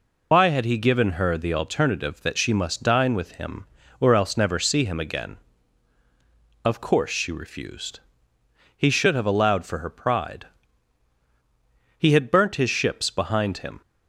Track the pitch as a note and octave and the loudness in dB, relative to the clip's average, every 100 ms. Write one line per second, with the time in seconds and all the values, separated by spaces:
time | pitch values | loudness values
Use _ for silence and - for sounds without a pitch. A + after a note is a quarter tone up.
0 | _ _ _ E3 F#3 C#3 A#2 A#2 A#2 B2 | _ _ _ 4 4 2 0 0 2 2
1 | G#2 E2+ F2+ E2 E2 D#2+ D#2+ - D3+ F#2+ | 2 2 0 0 -2 -2 -4 -2 0 0
2 | D2 - - - - G#2 F2 - A#2+ A#2+ | -6 -4 -6 -2 0 0 0 -2 0 2
3 | C3 A2 F2 - E2 - - _ _ _ | 2 -2 -4 -10 -12 -12 -18 _ _ _
4 | C3 A2 F#2+ - G2+ F2 - D3 A2 D#2+ | 4 4 2 0 0 0 0 0 -2 -4
5 | D#2+ C2+ G1+ G#1 _ _ _ _ _ _ | -6 -6 -8 -16 _ _ _ _ _ _
6 | _ _ _ _ _ _ A#2 A#2 - E3 | _ _ _ _ _ _ -4 -4 0 0
7 | C#2+ - - D2+ D2 - A#1+ - - - | 0 -6 -6 -8 -12 -14 -14 -12 -14 -14
8 | _ _ _ _ _ _ _ _ C#3+ - | _ _ _ _ _ _ _ _ 0 2
9 | G3 C#3 G#2 G2+ G#2+ F#2+ - E2 E2 - | 2 2 0 2 2 2 -2 -8 -8 -4
10 | B2+ A#2 D#2 - - _ _ _ _ _ | -2 -2 -4 -14 -20 _ _ _ _ _
11 | _ _ _ _ _ _ _ _ _ _ | _ _ _ _ _ _ _ _ _ _
12 | D#3+ D3+ B2 F3+ G3+ - B2 - A#2 - | 4 4 4 2 2 0 -2 0 -2 -2
13 | - - F2 G#2+ G#2 F2+ C#2 G#1+ _ _ | -6 -4 -2 0 0 -4 -10 -14 _ _